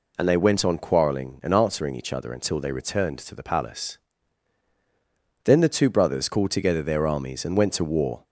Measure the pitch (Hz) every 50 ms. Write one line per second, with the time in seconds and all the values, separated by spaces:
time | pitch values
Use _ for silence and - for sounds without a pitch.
0 | _ _ _ - 87 90 87 87 87 104 101 98 - 92 85 80 - - 92 85
1 | 78 73 67 67 65 65 67 67 67 76 92 104 113 101 - - 80 71 65 58
2 | - - 67 65 - 58 60 64 - - 87 76 69 69 67 65 - - - 104
3 | 95 82 69 67 - - - - - - 87 78 62 57 - - - - - _
4 | _ _ _ _ _ _ _ _ _ _ _ _ _ _ _ _ _ _ _ _
5 | _ _ _ _ _ _ _ _ _ - 131 160 170 151 - - 147 127 98 107
6 | 92 76 67 65 67 - - 107 101 92 - 101 90 92 85 80 71 78 78 76
7 | 78 78 76 71 65 65 67 - - 82 90 101 104 98 - - 87 76 80 80
8 | 71 64 58 - _ _